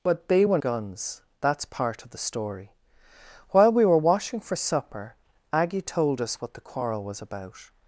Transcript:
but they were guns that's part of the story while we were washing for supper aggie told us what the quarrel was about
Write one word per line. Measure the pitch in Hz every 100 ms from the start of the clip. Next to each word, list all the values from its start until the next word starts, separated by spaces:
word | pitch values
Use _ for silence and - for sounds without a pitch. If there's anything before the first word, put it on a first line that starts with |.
but | 180 170 -
they | 185
were | 202 180
guns | 127 117 104 92 - - _ _
that's | 143 147 -
part | - 123 113
of | 120
the | -
story | - 117 107 95 98 _ _ _ _ - - - _
while | 190 220
we | 226 208
were | 160
washing | 156 196 - 226
for | - 180
supper | - 151 - 107 107 _ _ _ _
aggie | 156 170 190
told | - - 151 127
us | 117 -
what | 123
the | -
quarrel | - 131 120 107
was | 101 101
about | 101 101 95 - - _